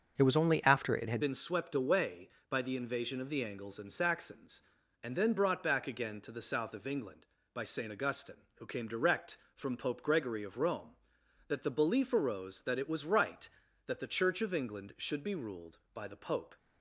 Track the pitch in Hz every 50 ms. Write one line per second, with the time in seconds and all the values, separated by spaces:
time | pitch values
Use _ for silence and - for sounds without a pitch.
0 | _ _ _ - 139 135 131 156 160 165 160 151 - 135 139 131 - - 113 113
1 | 117 107 120 110 151 139 131 - - - 175 170 165 - - 139 127 135 180 196
2 | 156 104 90 87 92 - - _ _ _ 135 131 123 127 131 127 120 113 123 120
3 | 120 - 131 127 131 139 151 139 120 107 101 98 98 101 98 - 101 101 - -
4 | 175 175 170 165 - - - - - - - - _ _ _ _ _ _ _ _
5 | - 120 127 165 208 233 220 190 196 190 180 - - 160 143 131 - 139 113 113
6 | 117 110 107 104 101 - 113 117 107 - 139 123 113 107 - 101 101 135 143 139
7 | 113 92 80 - - _ _ _ _ _ _ 120 113 - - 131 117 107 104 98
8 | 135 139 135 - - - - - _ _ _ _ 117 - - 127 113 107 113 113
9 | 135 175 156 - - - - - _ _ _ - - 135 123 - - 131 120 -
10 | - 143 151 165 143 127 113 107 104 98 - 117 147 175 151 98 82 80 - _
11 | _ _ _ _ _ _ _ _ _ _ 147 135 - 139 123 151 151 160 214 269
12 | 254 - - 220 151 127 104 95 92 95 - - - 127 127 131 139 147 160 151
13 | 139 156 202 220 143 90 85 - - - _ _ _ _ _ _ _ - 127 -
14 | 170 165 - - 190 185 180 - 226 196 180 156 131 110 104 101 98 101 - -
15 | - - 156 143 143 208 202 165 123 107 95 87 85 82 - _ _ _ _ 113
16 | 107 95 101 - - - 156 104 - - - _ _ _ _ _